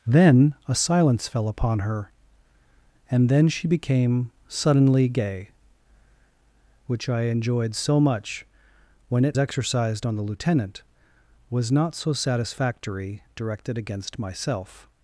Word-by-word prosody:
Then 145 Hz, +1 st, +7 dB
a 130 Hz, -, -1 dB
silence 155 Hz, -6 st, +3 dB
fell 110 Hz, -3 st, -3 dB
upon 110 Hz, +1 st, -2 dB
her; 105 Hz, 0 st, -5 dB, 1.0 s
and 125 Hz, -1 st, +3 dB
then 145 Hz, +4 st, +6 dB
she 175 Hz, +3 st, -3 dB
became 125 Hz, -7 st, +1 dB, 0.2 s
suddenly 135 Hz, -3 st, +4 dB
gay. 100 Hz, -6 st, -4 dB, 1.4 s
Which 120 Hz, 0 st, -5 dB
I 115 Hz, -2 st, -1 dB
enjoyed 115 Hz, -1 st, -1 dB
so 145 Hz, +6 st, +1 dB
much 110 Hz, -8 st, 0 dB, 0.6 s
when 125 Hz, +1 st, +2 dB
it 145 Hz, -1 st, -1 dB
exercised 120 Hz, -5 st, -1 dB
on 115 Hz, -2 st, -2 dB
the 105 Hz, -, -5 dB
lieutenant 105 Hz, -, -2 dB, 0.7 s
was 120 Hz, 0 st, -2 dB
not 155 Hz, +3 st, +1 dB
so 155 Hz, -, -2 dB
satisfactory 115 Hz, -6 st, -4 dB
directed 115 Hz, +2 st, -7 dB
against 100 Hz, -4 st, -8 dB
myself. 95 Hz, +1 st, -7 dB
120 Hz, 120 wpm, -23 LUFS, 110-135 Hz, 1.4 s, Then